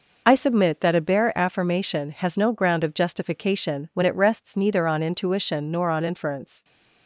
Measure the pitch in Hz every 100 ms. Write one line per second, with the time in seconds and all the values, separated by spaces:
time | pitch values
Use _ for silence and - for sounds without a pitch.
0 | _ _ 226 262 277 226 180 151 175 170
1 | 156 196 233 - 180 - 180 175 196 156
2 | 143 147 180 196 214 220 185 165 156 -
3 | 175 - 175 160 202 196 - 143 160 -
4 | 180 185 202 226 - 196 202 202 165 156
5 | 160 175 185 196 - 156 151 170 175 156
6 | 170 180 151 139 - - _ _ _ _